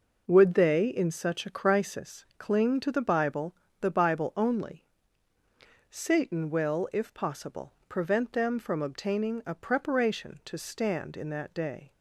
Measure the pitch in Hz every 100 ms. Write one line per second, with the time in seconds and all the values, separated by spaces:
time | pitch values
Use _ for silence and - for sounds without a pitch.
0 | _ _ - 180 196 180 165 156 233 -
1 | 170 - 175 170 - - 196 196 190 -
2 | - - _ _ - 208 226 269 285 269
3 | 233 170 147 147 160 _ _ _ 196 180
4 | 170 160 151 - 226 233 - - _ _
5 | _ _ _ _ _ _ - _ _ -
6 | - 330 - 170 156 160 151 156 190 196
7 | 220 - 175 139 143 - 67 _ _ 190
8 | 170 208 240 240 233 240 - 160 143 135
9 | 208 202 220 226 196 165 - 262 302 262
10 | 233 214 - - - 165 - - 220 165
11 | - 156 151 151 143 - 160 120 139 _